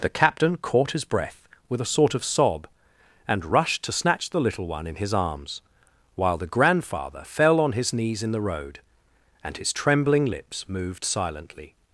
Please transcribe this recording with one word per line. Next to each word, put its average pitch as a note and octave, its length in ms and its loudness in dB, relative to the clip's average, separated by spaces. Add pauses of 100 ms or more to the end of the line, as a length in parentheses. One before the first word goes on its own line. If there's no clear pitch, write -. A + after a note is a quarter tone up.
The - 80 -2
Captain D#3+ 480 4
caught - 340 2
his D3+ 140 -6
breath - 420 -4 (220)
with B2 100 -4
a A#2+ 140 -4
sort D3 220 4
of B2+ 100 -4
sob, F2+ 420 2 (600)
and F2 260 0
rushed D3+ 320 2
to - 80 -6
snatch - 380 0
the F3 120 -2
little A2 240 -2
one D#2+ 220 -6
in D#2+ 80 -8
his G2+ 180 -4
arms; D#2+ 480 -2 (540)
while F2+ 220 2
the F2 100 -6
grandfather F2+ 760 0
fell D#3+ 340 4
on D3 140 2
his A#2+ 220 -2
knees A2+ 280 -2
in A2 80 -2
the A2 120 -2
road, D2+ 380 -4 (600)
and D2+ 140 -8
his - 160 -4
trembling C#3+ 560 2
lips - 420 -8
moved F#2 360 -6
silently. D#2 720 -6 (160)